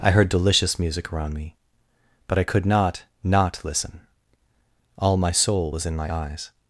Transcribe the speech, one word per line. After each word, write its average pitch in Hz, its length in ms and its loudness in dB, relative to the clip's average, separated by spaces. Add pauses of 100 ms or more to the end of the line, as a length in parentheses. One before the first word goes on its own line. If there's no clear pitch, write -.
I 104 60 4
heard 95 200 6
delicious 92 500 2
music 85 340 -4
around 76 220 -4
me, 76 180 -10 (720)
but 95 120 0
I 92 40 2
could 90 220 0
not 101 380 2 (200)
not 95 400 2
listen - 380 -8 (960)
all 98 180 2
my 90 160 2
soul 87 400 0
was 80 160 -6
in 82 100 -2
my 78 160 -4
eyes. 78 380 -8 (200)